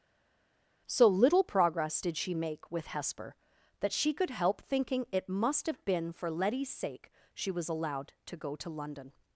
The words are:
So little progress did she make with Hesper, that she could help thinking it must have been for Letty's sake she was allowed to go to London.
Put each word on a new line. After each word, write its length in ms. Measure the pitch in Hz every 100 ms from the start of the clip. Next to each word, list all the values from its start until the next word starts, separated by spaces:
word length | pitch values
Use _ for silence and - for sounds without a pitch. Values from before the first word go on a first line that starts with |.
| _ _ _ _ _ _ _ _ -
So 200 | - 226
little 360 | 185 262 359
progress 600 | 370 196 170 165 156 -
did 160 | 175 160
she 180 | -
make 360 | 165 165 151 -
with 180 | 170 -
Hesper, 480 | 151 - - 101 - _ _ _ _
that 120 | 202
she 200 | - 302
could 180 | 302 359
help 320 | 214 180 -
thinking 440 | - 269 262 254 -
it 160 | 190 185
must 380 | 190 233 294 -
have 180 | 285
been 280 | - 175 165
for 180 | 165 170
Letty's 400 | 160 190 262 277
sake 400 | - 160 127 - _ _
she 160 | - 196
was 180 | 175 165
allowed 440 | 160 160 139 143 _ -
to 100 | 160
go 200 | 147 147
to 140 | 170
London. 420 | 156 147 143 135 _ _